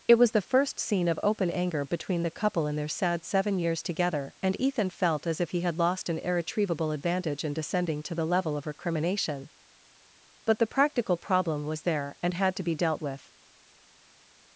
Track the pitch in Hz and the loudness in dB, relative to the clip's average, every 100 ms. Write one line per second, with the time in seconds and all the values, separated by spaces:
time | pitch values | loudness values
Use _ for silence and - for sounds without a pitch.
0 | - 233 240 214 - 254 277 - - 196 | 6 8 8 4 2 2 2 -4 -2 2
1 | 170 165 208 214 175 170 180 160 143 165 | 2 2 0 0 0 0 0 -2 -2 -4
2 | - 175 170 - 214 175 151 147 151 - | -2 -2 -2 0 -2 0 0 -2 -4 -2
3 | 180 170 - 190 202 190 170 165 - 170 | -2 -2 0 0 2 0 0 -2 -4 0
4 | 175 156 139 - 190 - 269 - 190 - | 0 0 -6 -4 -2 0 0 0 -2 0
5 | 175 151 170 160 175 175 175 160 170 180 | 0 0 -2 -2 -2 0 -2 2 0 0
6 | - 160 - 175 170 - 196 160 156 151 | -4 -2 0 -2 -2 -2 0 0 -2 -2
7 | 170 180 175 147 147 147 151 180 175 151 | -2 -2 -2 -2 -4 -4 -2 -2 0 -2
8 | - 165 160 180 170 147 143 143 180 165 | -4 -2 0 0 0 -4 -6 -6 -2 0
9 | 165 202 - 139 151 - - - - - | 0 -2 -4 -6 -10 -18 -20 -20 -20 -20
10 | - - - - - 220 226 - 294 - | -20 -20 -20 -6 -2 2 2 2 2 0
11 | 214 175 - 185 170 147 147 156 - 156 | 0 -2 2 0 2 -2 -2 -2 -2 -2
12 | 143 - 180 175 190 185 175 156 165 156 | -4 -4 -4 0 0 0 -4 0 0 0
13 | 143 135 - - - - - - - - | -4 -6 -12 -20 -20 -20 -20 -20 -20 -20
14 | - - - _ - | -20 -20 -20 _ -20